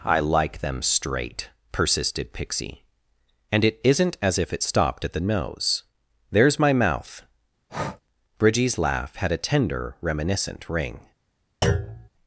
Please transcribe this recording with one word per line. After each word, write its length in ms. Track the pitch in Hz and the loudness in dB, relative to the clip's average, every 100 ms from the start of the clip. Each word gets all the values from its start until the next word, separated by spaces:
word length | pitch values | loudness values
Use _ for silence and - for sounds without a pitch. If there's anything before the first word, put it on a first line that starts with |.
"I 160 | - 82 | 2 2
like 420 | 76 80 76 - | 2 2 0 -4
them 200 | 76 65 | -6 -4
straight!" 680 | - - - 65 60 - - _ _ | -2 -2 -2 -4 -6 -10 -16 _ _
persisted 640 | - 82 - - - 60 | -2 0 0 -2 -6 -8
Pixie. 520 | - 71 - - - _ _ _ _ _ _ _ | -8 -8 -6 -8 -12 _ _ _ _ _ _ _
"And 120 | 110 | 2
it 160 | 110 - | 2 4
isn't 340 | 123 139 180 - | 2 4 2 2
as 200 | 95 92 | 0 0
if 120 | 85 | -2
it 120 | - | -4
stopped 420 | - 107 73 - | 0 2 2 0
at 80 | - | -6
the 80 | 80 | -2
nose. 640 | 95 104 67 - - - _ _ _ _ _ | -2 -2 -4 -6 -4 -4 _ _ _ _ _
There's 260 | 98 139 143 | 4 4 4
my 140 | 147 | 2
mouth" 520 | 131 101 62 - - _ _ _ _ _ - - - _ _ _ _ | 4 2 0 -6 -20 _ _ _ _ _ -8 -8 -10 _ _ _ _
Bridgie's 400 | 107 117 123 - | 4 4 0 0
laugh 380 | 76 65 65 - | 0 -2 -6 -4
had 160 | 87 | -2
a 60 | 82 | -2
tender, 580 | - 147 101 65 60 - | 0 0 0 -2 -8 -6
reminiscent 680 | 85 76 82 98 - - - | -4 -2 -2 -2 -4 -10 -6
ring. 380 | 85 67 - - _ _ _ _ _ - - 57 - 58 _ | -4 -4 -8 -20 _ _ _ _ _ 2 2 -4 -14 -20 _